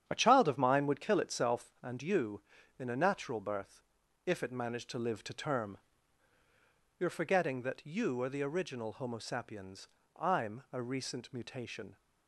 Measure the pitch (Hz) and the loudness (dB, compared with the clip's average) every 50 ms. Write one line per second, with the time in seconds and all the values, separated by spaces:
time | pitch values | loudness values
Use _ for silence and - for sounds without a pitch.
0 | _ _ - - - 214 262 277 220 156 123 139 131 127 135 139 143 143 143 - | _ _ -2 4 8 10 10 10 8 6 4 4 4 6 6 6 4 2 0 0
1 | - - 214 165 - - - - 135 120 120 113 - - _ _ - 123 120 127 | 2 2 2 2 2 -2 -2 0 2 2 0 -2 -4 -16 _ _ -10 -8 -8 -6
2 | 139 165 208 175 123 107 104 101 _ _ - - - _ _ - 135 123 120 131 | -2 0 2 2 2 0 -4 -10 _ _ -20 -20 -20 _ _ -8 -6 -4 0 2
3 | 160 196 196 - - - 123 107 98 104 104 98 98 - - - _ _ _ _ | 2 2 2 0 -6 -6 -6 -4 -2 -2 -2 -2 -4 -6 -16 -20 _ _ _ _
4 | _ _ _ _ _ 185 175 - - 117 127 123 120 117 117 120 - - - 127 | _ _ _ _ _ -2 -2 -2 -2 -6 -4 -4 -4 -4 -4 -6 -8 -8 -6 -4
5 | 117 117 113 98 - - - - - 151 143 123 110 101 98 - _ _ _ _ | -2 -2 -4 -4 -8 -12 -10 -6 -2 0 0 0 -2 -4 -8 -14 _ _ _ _
6 | _ _ _ _ _ _ _ _ _ _ _ _ _ _ _ _ _ _ _ _ | _ _ _ _ _ _ _ _ _ _ _ _ _ _ _ _ _ _ _ _
7 | 180 165 - - 165 - 190 185 165 151 131 127 117 131 - - - - 156 214 | -2 -2 0 -2 0 4 4 4 4 2 -2 -2 -4 -6 -6 -6 -12 -6 -4 -2
8 | 247 170 127 120 123 135 135 143 143 143 151 185 185 - 139 120 113 110 101 - | 0 0 0 0 -2 -2 -2 -2 -4 -2 -2 -4 -4 -4 -6 -6 -6 -6 -6 -6
9 | 135 123 117 110 - - 143 127 117 - 110 101 95 95 98 - - _ _ _ | -6 -4 -4 -6 -6 -6 -6 -6 -6 -6 -12 -12 -10 -12 -14 -16 -18 _ _ _
10 | _ _ _ - 151 175 185 156 120 104 104 127 - _ - 127 120 120 135 131 | _ _ _ -2 0 2 2 2 0 -2 -6 -10 -12 _ -6 -6 -4 -4 -4 -4
11 | 127 - - 127 110 - - 123 110 - - 131 120 104 - - 101 98 101 _ | -4 -6 -8 -8 -10 -8 -10 -10 -10 -8 -8 -10 -8 -8 -8 -10 -10 -12 -14 _
12 | _ _ _ _ _ | _ _ _ _ _